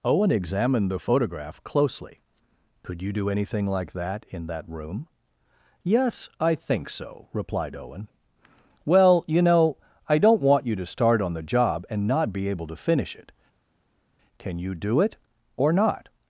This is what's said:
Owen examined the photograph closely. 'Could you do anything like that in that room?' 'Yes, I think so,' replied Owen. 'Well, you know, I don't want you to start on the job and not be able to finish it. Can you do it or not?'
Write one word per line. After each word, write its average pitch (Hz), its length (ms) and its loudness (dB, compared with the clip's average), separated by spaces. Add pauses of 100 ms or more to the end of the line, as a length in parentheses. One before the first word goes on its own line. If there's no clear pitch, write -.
Owen 170 280 2
examined 101 580 0
the 92 80 -2
photograph 87 640 -2
closely. - 580 -4 (600)
'Could 90 220 -10
you 98 100 -4
do 101 160 -2
anything 101 380 -2
like 95 260 -4
that 92 360 -6
in 85 180 -10
that 80 200 -10
room?' 82 400 -10 (760)
'Yes, 233 460 -2 (100)
I 165 160 2
think 101 340 -4
so,' - 440 -14
replied 85 420 -4
Owen. 71 320 -12 (760)
'Well, 185 420 6
you 160 140 2
know, 170 360 4 (300)
I 151 100 2
don't 208 240 6
want 135 240 4
you 113 100 0
to 92 100 -4
start 117 360 2
on 90 120 -2
the 82 100 -6
job 92 460 0
and 104 180 -2
not 131 260 0
be 98 140 -4
able 87 200 -4
to 80 80 -8
finish - 400 -2
it. - 160 -20 (1080)
Can 87 220 -6
you 92 160 -4
do 104 240 0
it 208 160 -2 (400)
or 151 160 2
not?' 190 360 0 (220)